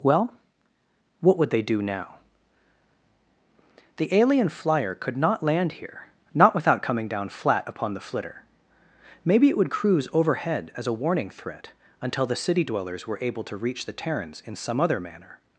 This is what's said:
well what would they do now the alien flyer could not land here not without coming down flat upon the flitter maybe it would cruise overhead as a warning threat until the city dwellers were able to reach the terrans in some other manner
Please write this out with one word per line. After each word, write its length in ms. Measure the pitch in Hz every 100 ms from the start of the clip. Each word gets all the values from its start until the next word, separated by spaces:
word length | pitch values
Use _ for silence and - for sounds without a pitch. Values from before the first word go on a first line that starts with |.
well 300 | 135 160 240 - _ _ _ _ _ _ _ _
what 180 | 165 185
would 140 | 151
they 100 | 113
do 200 | 107 107
now 340 | 101 98 - - _ _ _ _ _ _ _ _ _ _ _ _ _ _ _ _ _ -
the 160 | 156
alien 340 | 190 247 277 185
flyer 460 | - 160 156 101
could 200 | 90 -
not 280 | 123 160 220
land 300 | 151 165 175
here 340 | - - - - _ _
not 220 | 151 202
without 260 | 175 156 127
coming 260 | - 117 110
down 220 | 104 98
flat 360 | - 143 107 -
upon 280 | - 110
the 60 | 95
flitter 460 | - 117 87 - _ _ _ _ _ _ - - 165
maybe 240 | 214 277
it 80 | 226
would 120 | 160
cruise 380 | - 208 175 127
overhead 580 | 160 160 127 165 135 80 123
as 120 | 120
a 60 |
warning 360 | 113 147 180 98
threat 420 | - 90 76 - _ _ _
until 260 | 127 135 127
the 100 | 120
city 280 | - 175
dwellers 420 | 151 107 92 90 -
were 120 | 104
able 240 | 123 113
to 140 | - 104
reach 260 | 120 127
the 80 | -
terrans 500 | 107 160 139 80 78 -
in 100 | 107
some 240 | - 120
other 200 | 165 113
manner 400 | 87 85 90 - _